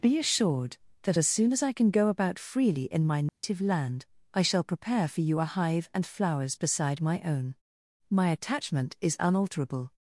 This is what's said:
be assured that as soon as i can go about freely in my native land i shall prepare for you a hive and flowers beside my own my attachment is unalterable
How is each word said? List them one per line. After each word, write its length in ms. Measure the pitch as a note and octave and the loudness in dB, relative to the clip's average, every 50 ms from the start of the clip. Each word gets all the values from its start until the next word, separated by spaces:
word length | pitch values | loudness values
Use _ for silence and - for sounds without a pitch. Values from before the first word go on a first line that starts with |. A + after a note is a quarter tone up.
be 160 | - A#3+ C#4 | 4 4 2
assured 600 | D#4+ D4 - - - A#3 F3 C#3+ C3 B2 B2 - _ - - - _ - | 2 0 0 0 2 2 2 2 0 -2 -6 -10 _ -20 -20 -20 _ -2
that 160 | - E3+ | 0 2
as 100 | E3+ D#3+ | 2 2
soon 240 | - - - A3 A#3+ | 2 2 2 2 2
as 100 | C4 B3+ | 2 2
i 120 | C#4+ C4+ A#3+ | -2 -2 2
can 180 | - A#3 G#3 | 4 4 4
go 160 | F3+ G#3+ G#3 | 6 4 2
about 320 | G#3+ G3 - G3 F3+ F3 - | 2 2 0 0 -2 -2 -4
freely 440 | - - - B3+ C4+ A3+ D#3 C3+ C3 | -12 -6 -2 2 2 2 2 0 -4
in 220 | - - D#3+ D#3 | -2 0 0 2
my 140 | D#3 D3+ D3 | 2 2 0
native 400 | D3 D3 _ _ - - G3+ F3 | -2 -2 _ _ -6 -6 -4 -2
land 460 | G3 G3+ F#3+ D#3+ C#3 B2+ B2 B2+ - _ - - - _ - | 0 0 0 0 0 -4 -6 -8 -10 _ -20 -20 -20 _ 0
i 100 | F#3+ F3 | 0 2
shall 200 | - - F3+ E3 | 2 2 0 0
prepare 460 | - F3+ - - A3+ B3 A#3 E3+ D3 | 0 -6 -6 -4 -2 0 0 0 0
for 100 | - - | 0 0
you 220 | E3 D#3 D#3 D#3 | 0 2 2 0
a 40 | D#3+ | 0
hive 440 | D#3+ - F#3 F3 E3 E3 E3+ E3 - - | -2 0 -2 0 0 0 -2 -4 -4 -4
and 120 | F#3+ E3+ | -4 -4
flowers 500 | - - - G#3 F3 D#3 C#3 C3+ C3+ - | -4 -2 -2 -2 0 0 -2 -2 -4 -4
beside 460 | - - D#3+ - - D#3 C#3+ C#3+ C#3+ | -4 -2 -2 0 0 0 -2 0 0
my 180 | D#3 D#3 E3+ - - | 0 -2 -2 -2 -2
own 300 | - D3 C3+ B2+ B2+ C3 _ _ _ _ _ _ _ _ _ _ _ | -4 -2 -2 -4 -6 -8 _ _ _ _ _ _ _ _ _ _ _
my 200 | G3+ F#3+ F#3 F3 | 0 2 2 2
attachment 680 | E3 - - - C4 - - - E3 C3+ B2+ C#3+ - _ | 0 0 -2 -4 -4 -4 -4 -2 -2 -2 -2 -4 -6 _
is 160 | - E3+ - - | -2 -2 -2 0
unalterable 720 | - F3 F#3 F#3+ G3 F3+ - D#3 C#3 - - B2+ B2 B2+ _ _ _ | 0 2 2 2 0 -2 -2 -4 -4 -4 -4 -6 -6 -8 _ _ _